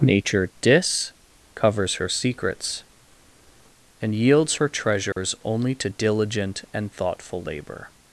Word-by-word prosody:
Nature 100 -5 +4
dis - - +5 0.4
covers 100 -4 +2
her 95 - -3
secrets 125 +4 -2 1.2
and 110 -1 -2
yields 145 +7 +5
her 150 -1 +1
treasures 100 -6 -1
only 120 +4 -1
to 100 - -3
diligent 105 -1 -1
and 105 -1 -6
thoughtful - - -5
labor. 75 -1 -11
105 Hz, 110 wpm, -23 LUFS, 100-120 Hz, 1.2 s, dis